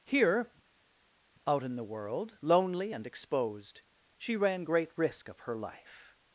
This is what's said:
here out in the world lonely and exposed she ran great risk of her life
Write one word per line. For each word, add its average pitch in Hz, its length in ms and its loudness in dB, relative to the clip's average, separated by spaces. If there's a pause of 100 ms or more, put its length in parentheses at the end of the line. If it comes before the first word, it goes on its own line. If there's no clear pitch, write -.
here 233 480 2 (960)
out 143 180 2
in 123 120 -6
the 120 80 -6
world 110 580 -8
lonely 180 520 4
and 110 160 -8
exposed 107 760 -4 (340)
she 233 200 -4
ran 190 280 0
great 160 340 0
risk - 320 0
of - 120 -18
her 117 160 -6
life - 600 -12 (180)